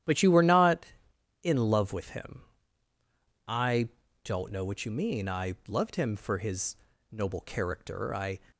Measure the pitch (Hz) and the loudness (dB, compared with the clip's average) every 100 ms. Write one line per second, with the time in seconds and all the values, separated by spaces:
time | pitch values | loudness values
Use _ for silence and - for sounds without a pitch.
0 | - 151 190 170 170 180 175 165 - - | 0 4 6 8 8 8 6 2 -6 -20
1 | _ _ _ _ 175 139 113 107 98 92 | _ _ _ _ 0 2 4 2 2 -6
2 | - - - - - _ _ _ _ _ | -8 -14 -14 -18 -20 _ _ _ _ _
3 | _ _ _ _ - 117 123 120 117 _ | _ _ _ _ -8 -2 0 0 -2 _
4 | _ _ - 92 92 95 95 104 113 110 | _ _ -6 -6 -4 -6 -6 -6 -6 -4
5 | 226 127 95 92 92 92 - 110 220 - | -4 -4 -4 -4 -4 -6 -6 -4 -4 -2
6 | 131 101 - 95 110 95 - - _ _ | -2 -4 -4 -4 -4 -6 -8 -10 _ _
7 | _ 107 98 90 - - 90 - - 98 | _ -6 -4 -6 -8 -6 -4 -6 -10 -8
8 | 113 101 98 95 _ | -6 -4 -6 -8 _